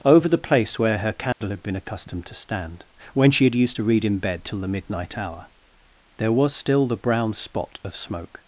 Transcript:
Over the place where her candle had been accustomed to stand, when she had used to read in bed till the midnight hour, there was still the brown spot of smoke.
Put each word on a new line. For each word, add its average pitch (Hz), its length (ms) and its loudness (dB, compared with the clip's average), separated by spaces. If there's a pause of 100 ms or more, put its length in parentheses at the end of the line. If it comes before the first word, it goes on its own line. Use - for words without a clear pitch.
Over 156 240 8
the 165 100 4
place - 420 0
where 110 200 2
her 104 140 -2
candle - 360 -4
had 98 120 -6
been 98 140 -4
accustomed 92 500 -8
to - 80 -16
stand, 87 520 -10 (280)
when 135 160 6
she 139 140 4
had 127 100 6
used 123 240 2
to 113 80 -4
read 110 220 2
in 101 140 0
bed 90 260 -4
till 101 160 -6
the 95 80 -6
midnight 92 500 -6
hour, 85 280 -10 (720)
there 110 120 0
was 139 240 2
still 139 320 0
the 117 100 -2
brown 113 380 -2
spot - 480 -8
of - 140 -12
smoke. 85 320 -10 (180)